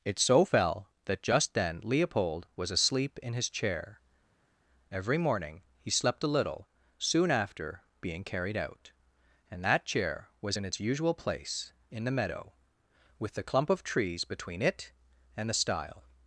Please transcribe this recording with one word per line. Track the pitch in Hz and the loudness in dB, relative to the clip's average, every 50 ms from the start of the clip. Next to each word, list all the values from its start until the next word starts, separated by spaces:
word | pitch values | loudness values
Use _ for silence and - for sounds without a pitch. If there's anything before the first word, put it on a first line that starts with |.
| _ | _
It | 104 98 | -4 0
so | - - - 127 143 185 | 0 4 6 8 8 8
fell | - - 113 92 82 - 104 - _ _ _ _ | 6 4 4 4 4 0 -4 -8 _ _ _ _
that | - 98 - - | -4 -4 -2 2
just | - 113 147 - - _ | 2 2 2 2 2 _
then | 113 95 85 85 85 - | 0 0 0 -4 -6 -2
Leopold | 107 127 147 175 165 - 113 92 82 78 85 - _ _ | 0 2 2 2 2 2 0 2 2 -2 -4 -8 _ _
was | - 90 90 | -6 -4 0
asleep | 95 - - - 135 131 135 139 _ - | 2 2 2 4 2 2 0 -2 _ -8
in | - 117 117 | -8 -6 -4
his | 123 113 - | -2 -4 -4
chair, | - - - 104 90 78 - - 107 _ _ _ _ _ _ _ _ _ _ _ _ _ _ _ _ _ _ _ | -4 -2 0 0 0 -2 -6 -10 -16 _ _ _ _ _ _ _ _ _ _ _ _ _ _ _ _ _ _ _
every | 98 95 92 110 139 | -6 -4 0 0 0
morning | 165 175 151 117 98 80 76 78 87 _ _ _ _ | 2 2 2 2 0 -2 -8 -12 -16 _ _ _ _
he | _ 107 | _ -2
slept | - - - 123 - _ - | 0 2 2 2 0 _ -2
a | 151 147 | 2 2
little | 143 110 78 69 - - _ _ _ _ _ _ | 2 2 0 -4 -8 -12 _ _ _ _ _ _
soon | _ - - - 160 185 175 | _ -2 2 2 4 4 4
after | 143 113 104 - - - 80 76 80 - _ _ _ _ | 4 2 0 -2 -6 -8 -8 -8 -8 -12 _ _ _ _
being | - 92 82 90 98 | -6 -6 -6 -6 -6
carried | - - 92 90 98 107 | -6 -4 -4 -2 -2 -2
out, | 101 80 - - _ _ - _ _ _ _ _ _ _ _ _ _ _ _ | -2 -4 -4 -8 _ _ -20 _ _ _ _ _ _ _ _ _ _ _ _
and | - 90 90 | -10 -4 2
that | 101 131 170 _ | 2 2 2 _
chair | - - 123 95 82 71 - - - _ _ | 0 0 0 0 0 -2 -4 -8 -16 _ _
was | - 101 101 | -6 -4 -4
in | 104 98 | -2 -4
its | 95 - - | -6 -6 -4
usual | 101 113 135 143 160 165 160 | -2 -2 0 2 0 0 0
place | - - - 85 - - - - - - - _ _ _ _ | 0 -2 -4 -4 -4 -6 -8 -8 -8 -8 -10 _ _ _ _
in | - 110 113 | -10 -6 -4
the | 127 135 | -2 0
meadow, | 131 107 90 - - - - _ _ _ _ _ _ _ _ _ _ _ _ _ _ | 0 0 -2 -4 -6 -10 -14 _ _ _ _ _ _ _ _ _ _ _ _ _ _
with | 117 104 - | -6 -4 -4
the | - | -6
clump | 95 - - 131 151 - | -4 2 2 2 4 4
of | 190 180 | 0 0
trees | - - - 139 107 90 87 87 - | 0 -2 0 0 0 0 -2 -4 -6
between | - 101 - - - 87 90 | -6 -6 -8 -8 -8 -4 0
it | 117 175 - - - - _ _ _ _ _ _ _ _ - | 0 0 0 -2 -16 -18 _ _ _ _ _ _ _ _ -8
and | - 107 113 | -6 -4 -2
the | 110 - | 0 0
stile. | - - 98 82 73 - - - - - - _ _ | 0 0 0 -2 -4 -8 -12 -18 -20 -20 -20 _ _